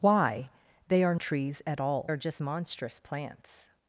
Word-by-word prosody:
"Why, 200 - +6 0.4
they 185 -1 +6
are 175 -1 +5
trees 145 -3 -2
at 150 -3 -2
all," 135 +2 0
are 155 -1 0
just 155 +2 -5
monstrous 155 +3 -4
plants." 145 -2 -10
150 Hz, 155 wpm, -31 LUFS, 140-175 Hz, 0.4 s, Why